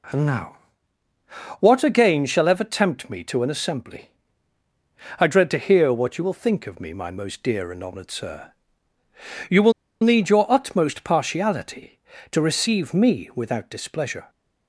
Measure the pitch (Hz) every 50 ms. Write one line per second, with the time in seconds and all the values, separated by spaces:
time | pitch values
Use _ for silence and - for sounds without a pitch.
0 | - - - 139 151 147 135 107 82 - - _ _ _ _ _ _ _ _ _
1 | _ _ _ _ _ _ - - - - - _ - 208 254 254 - 294 - 240
2 | 240 202 160 143 143 131 - 175 156 170 185 180 220 214 - - 208 180 143 -
3 | - - 101 90 - - - 123 120 139 151 - - - 156 127 117 - - -
4 | - _ _ _ _ _ _ _ _ _ _ _ _ _ _ _ _ _ _ _
5 | - - - - 180 160 - 190 180 - - 135 - - 196 180 160 135 123 117
6 | 123 - - - 170 190 170 - - 240 208 - - 104 90 - 90 78 82 98
7 | 90 87 92 95 101 98 - - - 127 113 101 90 87 90 90 92 92 92 95
8 | 90 - - - - 87 78 76 - - _ _ _ _ _ _ _ _ _ _
9 | _ _ _ - - - - - - - 185 196 208 226 226 _ _ _ _ _
10 | 226 233 233 226 190 - 202 208 208 - 247 269 262 - - 190 160 147 - -
11 | _ - 175 156 127 - - 160 202 220 185 120 - - - - - - _ _
12 | _ _ - - - _ - 160 156 160 151 - - 226 226 196 156 - - 180
13 | 226 254 175 104 - - - 127 117 - 127 110 - _ - - - - - 156
14 | 147 - - 85 - _ _ _ _ _ _ _ _